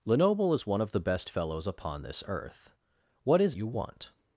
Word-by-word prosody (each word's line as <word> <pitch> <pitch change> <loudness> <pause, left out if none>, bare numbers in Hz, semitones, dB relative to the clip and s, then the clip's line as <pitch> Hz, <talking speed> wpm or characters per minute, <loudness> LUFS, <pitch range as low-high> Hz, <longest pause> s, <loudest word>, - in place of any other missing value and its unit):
Lenoble 190 - +5
is 150 - +1
one 100 0 +1
of 110 -1 -2
the 105 - +2
best 90 +1 -1
fellows 80 -2 -4
upon 75 -2 -6
this - - -5
earth. - - -8 0.5
What 180 - +6
is 200 -7 +3
you 110 - -4
want?" 115 0 -6
110 Hz, 195 wpm, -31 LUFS, -, 0.5 s, What